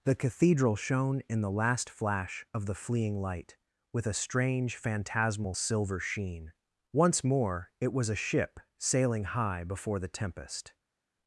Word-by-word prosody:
The 135 -1 +4
Cathedral 135 -3 +4
shone 135 +4 0
in 115 -1 0
the 100 - -1
last 115 +4 +2
flash 100 -4 -3
of 110 -4 -4
the 105 - -3
fleeing 110 -2 -1
light 95 -3 -6 0.3
with 120 -1 -2
a 105 - 0
strange 125 0 +1
phantasmal 105 -3 -1
silver 100 -2 0
sheen; 85 -5 -5 0.4
once 165 +1 +5
more 110 -10 +1
it 125 +1 0
was 120 -5 +1
a 105 - -1
ship - - 0 0.2
sailing 120 -5 +2
high 100 -7 -2
before 100 +2 -3
the 95 0 -6
tempest. 100 -6 -7
110 Hz, 150 wpm, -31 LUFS, 100-125 Hz, 0.4 s, once